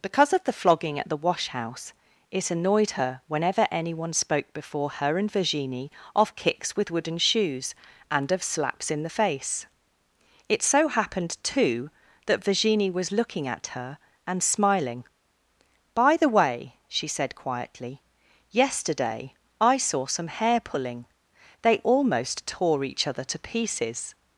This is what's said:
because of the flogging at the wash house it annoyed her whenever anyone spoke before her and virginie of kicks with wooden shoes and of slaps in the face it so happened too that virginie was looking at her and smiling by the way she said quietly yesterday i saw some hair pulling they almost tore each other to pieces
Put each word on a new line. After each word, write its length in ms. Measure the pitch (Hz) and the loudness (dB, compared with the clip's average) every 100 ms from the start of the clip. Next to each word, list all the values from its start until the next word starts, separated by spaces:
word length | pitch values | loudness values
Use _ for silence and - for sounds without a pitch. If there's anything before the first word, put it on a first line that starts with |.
because 320 | 196 - 285 | 0 4 6
of 100 | 370 | 4
the 100 | - | 0
flogging 440 | - 185 160 160 147 | 2 4 4 2 -4
at 100 | - | -4
the 80 | 151 | -2
wash 300 | 165 170 - | 0 -2 -4
house 460 | 127 113 120 - _ _ _ _ | -6 -6 -10 -16 _ _ _ _
it 180 | 185 - | -6 -2
annoyed 420 | 170 185 214 214 | 0 2 2 2
her 300 | - 127 131 _ | 0 -4 -4 _
whenever 400 | 151 175 196 214 | 0 2 2 0
anyone 440 | 165 165 160 165 | 0 -4 -4 -4
spoke 400 | 160 - 147 - | -4 0 -2 -2
before 360 | - - 147 143 | -14 -8 -4 -4
her 280 | - 143 170 | -2 0 0
and 120 | 208 | 0
virginie 640 | 202 175 151 135 127 139 - - | 0 0 -2 -4 -6 -10 -14 -4
of 200 | - 214 | 2 2
kicks 400 | - 170 - - | 2 -2 0 -6
with 160 | - 202 | -4 -2
wooden 260 | 165 160 170 | -2 -4 -2
shoes 580 | - 226 190 131 - - - - - | 0 2 0 -2 -8 -12 -20 -20 -2
and 220 | 147 139 | -2 0
of 100 | 185 | -2
slaps 480 | - - 139 - - | -2 -2 -4 -4 -6
in 140 | 151 | -4
the 60 | 160 | -4
face 580 | - 208 139 - - - _ _ _ _ _ _ _ _ | 0 0 0 -6 -8 -10 _ _ _ _ _ _ _ _
it 160 | 220 | 0
so 260 | - 277 311 | 4 4 4
happened 500 | 226 196 190 170 - | 0 -2 -4 -4 -6
too 460 | - 277 185 117 143 _ _ _ - | -4 2 2 0 -6 _ _ _ -2
that 180 | 196 | 0
virginie 460 | 196 190 220 214 196 | 0 2 2 2 2
was 200 | 180 175 | -2 -2
looking 380 | 202 233 180 135 | -2 -2 -4 -4
at 200 | 101 - | -6 -8
her 280 | 131 123 147 _ _ - | -10 -10 -12 _ _ -6
and 160 | 180 | -2
smiling 640 | - - 202 196 131 120 - _ _ _ _ _ _ _ _ | -2 2 2 2 0 -6 -14 _ _ _ _ _ _ _ _
by 240 | - 262 330 | 4 4 6
the 100 | 294 | 6
way 480 | 214 147 120 135 _ _ | 6 4 0 -10 _ _
she 220 | - 156 | -6 -4
said 260 | - 135 | -4 -4
quietly 680 | - - 123 - - 123 139 _ _ _ _ _ | -4 -6 -6 -6 -10 -12 -12 _ _ _ _ _
yesterday 840 | 220 269 - - 151 120 110 131 _ _ _ | 2 2 2 -2 0 -2 -2 -10 _ _ _
i 180 | 226 262 | 4 4
saw 260 | - 143 131 | 0 -2 -2
some 220 | - 170 | -6 -6
hair 320 | - 220 240 | -2 2 2
pulling 460 | - 156 127 120 120 _ _ _ - _ | 0 -4 -4 -8 -16 _ _ _ -20 _
they 160 | 233 226 | 2 2
almost 680 | - 262 262 123 127 - - | 4 4 4 2 0 -6 -8
tore 380 | - 175 143 | -2 2 2
each 220 | 135 - 151 | 0 -4 -4
other 180 | 127 | -4
to 140 | 135 - | -6 -8
pieces 760 | - 226 226 - 113 120 - - _ | -6 -4 -4 -4 -4 -6 -12 -16 _